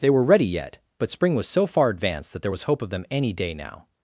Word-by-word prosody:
They 140 - +4
were 135 -2 +5
ready 200 +9 +6
yet, 90 -1 -6 0.2
but - - -3
spring 180 -3 +1
was - - 0
so 190 +2 +3
far 135 - +3
advanced 95 -6 -4
that - - -10
there 100 - -3
was 95 - -4
hope 145 -3 0
of 110 - -6
them 90 -3 -7
any 135 -6 -1
day 85 -1 -4
now. 75 -2 -14
120 Hz, 285 wpm, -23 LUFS, 90-145 Hz, 0.2 s, ready